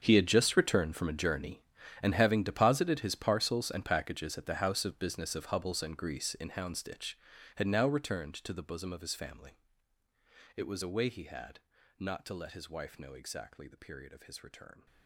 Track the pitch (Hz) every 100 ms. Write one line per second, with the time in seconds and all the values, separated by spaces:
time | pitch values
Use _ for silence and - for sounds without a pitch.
0 | - 107 92 110 - - 175 104 80 78
1 | 85 76 85 73 65 - _ _ - -
2 | 101 95 110 107 92 - 113 139 175 151
3 | 101 - - 107 - 120 - 95 - 80
4 | - - 78 - - 82 95 98 98 -
5 | 90 - 82 - - 95 92 85 78 80
6 | 87 71 - - 85 - 90 - - -
7 | - - - - - - 101 104 131 143
8 | - 92 73 - - 90 78 85 92 87
9 | 85 - 82 78 - _ _ _ _ _
10 | _ _ _ - - - 92 98 90 101
11 | 123 98 80 64 58 - _ _ _ _
12 | 92 95 - 92 82 92 80 80 71 -
13 | 67 65 65 - 55 - 69 - - 71
14 | 67 - - - - - 50 - _ _